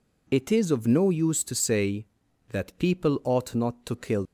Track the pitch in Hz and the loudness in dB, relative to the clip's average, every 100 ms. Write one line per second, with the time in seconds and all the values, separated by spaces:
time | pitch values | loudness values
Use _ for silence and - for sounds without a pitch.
0 | _ _ _ 135 - 220 185 135 113 135 | _ _ _ -2 2 0 2 0 2 4
1 | 196 160 160 156 - 127 - 107 101 101 | 4 2 0 0 -4 -4 0 0 0 -4
2 | - _ _ _ _ 101 - _ 180 180 | -10 _ _ _ _ -8 -8 _ -2 0
3 | 156 139 - 127 - 120 117 120 - - | 0 0 0 -2 -2 -2 -2 -6 -10 -10
4 | - 107 95 | -2 -2 -2